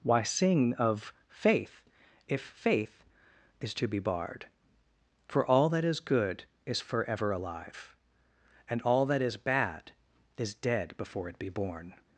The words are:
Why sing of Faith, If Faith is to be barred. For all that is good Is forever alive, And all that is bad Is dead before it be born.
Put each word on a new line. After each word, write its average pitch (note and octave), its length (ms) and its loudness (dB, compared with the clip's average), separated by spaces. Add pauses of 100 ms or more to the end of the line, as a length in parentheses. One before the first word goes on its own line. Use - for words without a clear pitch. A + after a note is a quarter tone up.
Why A#2 200 4
sing D3+ 560 2
of A2 340 0 (160)
Faith, - 540 0 (440)
If C#3 140 -2
Faith - 640 -2 (540)
is A2+ 160 -6
to A#2+ 120 -2
be G#2 120 -2
barred. F2+ 480 -4 (800)
For - 180 0
all C3+ 240 6
that E3 160 0
is E3 140 0
good G#2+ 460 0 (200)
Is B2 160 -4
forever A2 500 -2
alive, F2 640 -8 (720)
And A#2+ 140 -2
all B2 280 4
that C#3 140 0
is A#2+ 140 0
bad G#2+ 560 -2 (460)
Is G#2+ 180 -4
dead G#2+ 420 -2
before F#2 300 -6
it E2+ 100 -12
be G2 120 -8
born. F2+ 500 -6 (200)